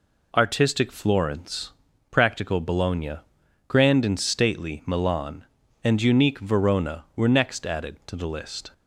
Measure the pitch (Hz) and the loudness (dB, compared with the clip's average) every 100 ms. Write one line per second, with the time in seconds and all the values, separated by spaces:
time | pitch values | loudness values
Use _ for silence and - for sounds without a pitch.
0 | _ _ _ 120 113 - 143 - 123 - | _ _ _ 0 0 2 0 0 -4 -2
1 | 107 101 78 78 87 - - _ _ _ | 0 2 0 -4 -10 -12 -12 _ _ _
2 | _ - 113 - - 92 82 87 90 87 | _ 2 2 0 -4 -4 -2 0 0 -2
3 | 76 76 _ _ _ _ _ 131 135 139 | -6 -10 _ _ _ _ _ 4 4 4
4 | 113 98 - - 117 92 82 76 - 87 | 2 -2 -4 0 0 0 -8 -8 -4 -2
5 | 90 85 71 82 - _ _ _ 117 110 | 0 -2 -6 -12 -20 _ _ _ 0 2
6 | 120 123 143 139 98 107 101 98 78 78 | 4 4 4 0 -2 2 4 2 -2 -8
7 | - - 117 131 123 - 85 80 73 - | -12 -2 2 4 2 -4 -6 -6 -8 -14
8 | - 87 85 78 - - - _ | -14 -8 -6 -8 -10 -14 -16 _